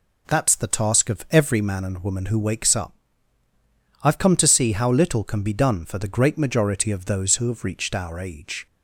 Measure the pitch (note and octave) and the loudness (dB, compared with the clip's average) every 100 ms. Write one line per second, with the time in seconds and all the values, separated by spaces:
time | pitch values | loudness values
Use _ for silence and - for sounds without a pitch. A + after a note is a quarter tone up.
0 | _ _ - D#3 - - - - G#2+ G2+ | _ _ -4 -2 0 -2 -2 -2 2 2
1 | - G#2 - D#3+ D3 A2+ G#2 G2 F#2+ F2+ | 0 -6 2 2 4 0 0 -4 -6 -6
2 | G2 F#2+ F#2 A2 G#2+ A2 - A#2 - _ | -6 -4 -2 -2 -2 0 0 0 -2 _
3 | _ _ _ _ _ _ _ _ _ _ | _ _ _ _ _ _ _ _ _ _
4 | C#3+ - F#3+ E3+ D#3 - A#2+ G2 B2 B2 | 0 4 4 4 4 4 2 2 2 2
5 | E3+ A2+ G2 G#2+ G2+ G#2 C3+ F#2+ D#2+ F#2+ | 2 0 -2 -2 -2 2 2 2 -4 -6
6 | G2 A#2+ C#3 D#3 C#3+ A#2+ G2+ G2 A2 G2 | -4 2 2 2 -2 0 0 -2 -2 -4
7 | F2+ G2 F#2+ - A#2+ A#2 G2 - - G#2 | -4 -2 0 0 0 -4 -6 -6 -6 -6
8 | F2 E2 F#2+ D2+ - - - _ | -6 -8 -10 -12 -12 -14 -14 _